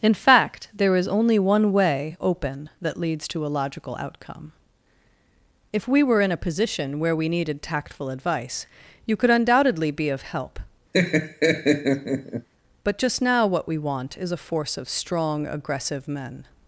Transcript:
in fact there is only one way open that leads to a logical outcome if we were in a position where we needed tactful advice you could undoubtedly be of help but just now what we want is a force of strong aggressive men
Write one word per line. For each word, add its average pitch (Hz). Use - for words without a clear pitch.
in 214
fact 220
there 196
is 185
only 226
one 202
way 156
open 151
that 160
leads 160
to 156
a 147
logical 143
outcome -
if 208
we 277
were 247
in 190
a 175
position 151
where 165
we 160
needed 156
tactful 143
advice 131
you 220
could 240
undoubtedly 233
be 151
of 135
help -
but 202
just -
now 247
what 185
we 160
want 139
is 180
a 175
force 156
of 127
strong 156
aggressive 143
men 131